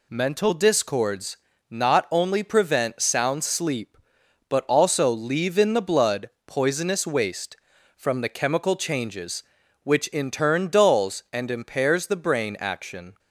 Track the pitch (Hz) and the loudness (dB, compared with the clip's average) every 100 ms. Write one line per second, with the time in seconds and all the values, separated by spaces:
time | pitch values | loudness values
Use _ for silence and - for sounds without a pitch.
0 | _ 120 131 147 208 160 208 208 - 131 | _ -2 -2 0 -2 4 4 2 -2 0
1 | 104 101 - - _ _ _ 113 123 160 | 0 -2 -10 -14 _ _ _ -2 4 4
2 | - 170 185 202 202 220 175 139 117 - | 2 -2 0 -2 2 0 2 2 0 -2
3 | - 123 123 147 - - 170 123 95 _ | -2 0 0 -2 -4 -4 -2 -4 -8 _
4 | _ _ _ _ _ 135 - 131 180 - | _ _ _ _ _ -2 4 4 4 4
5 | 139 113 117 147 180 180 208 226 190 156 | 2 0 -4 -2 0 2 2 2 2 2
6 | 113 101 101 _ - - 135 139 170 190 | 2 0 -8 _ -8 0 0 0 -4 -4
7 | 170 143 101 - - - _ _ _ _ | -2 0 -2 -4 -14 -18 _ _ _ _
8 | 143 131 117 - 139 165 190 185 - 143 | -4 -2 -4 -2 -2 0 0 -2 -2 -4
9 | 113 95 87 - _ _ _ _ 135 147 | -4 -8 -10 -12 _ _ _ _ 0 0
10 | - 151 135 - 151 165 185 202 202 120 | 0 -6 -6 -2 0 0 2 4 6 4
11 | 98 - _ 120 123 120 117 135 135 175 | 0 -8 _ -8 -6 -8 -6 -2 2 0
12 | - 190 165 127 107 104 98 90 - 92 | -2 -4 0 -2 -2 -6 -6 -6 -10 -14
13 | 87 95 _ | -16 -20 _